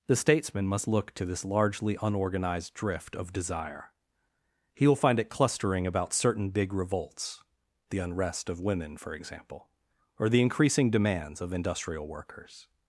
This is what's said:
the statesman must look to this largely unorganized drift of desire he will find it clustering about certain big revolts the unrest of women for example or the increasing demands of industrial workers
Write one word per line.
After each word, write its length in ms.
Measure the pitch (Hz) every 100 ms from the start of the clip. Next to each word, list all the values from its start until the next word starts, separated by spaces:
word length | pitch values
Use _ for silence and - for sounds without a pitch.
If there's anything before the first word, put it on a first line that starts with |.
| -
the 80 |
statesman 520 | 127 - 156 - 101 98
must 200 | 98 -
look 260 | 107 -
to 120 | -
this 200 | 90 87
largely 520 | 95 101 107 98 107 98
unorganized 720 | 107 101 95 92 90 87 87
drift 420 | - 107 82 -
of 180 | - 90
desire 580 | 95 87 82 78 76 - _ _ _ _ _ _ _ _
he 140 | - 143
will 80 |
find 240 | 139 143 117
it 100 | 110
clustering 560 | - 131 - 101 92
about 280 | 90 92 87
certain 360 | - 123 110 98
big 240 | 101 95
revolts 680 | 98 92 95 76 - - - _ _ _ _ _
the 80 | 98
unrest 480 | 90 87 90 - -
of 140 | 87
women 340 | 98 92 76
for 220 | 73 78 80
example 520 | - 78 - 78 _ _ _ _ _ _
or 100 | 110
the 140 | 120
increasing 480 | 123 - 151 - 123
demands 500 | 110 104 90 76 78
of 100 | 90
industrial 560 | 90 90 87 - 78 76
workers 640 | 76 - - - - - _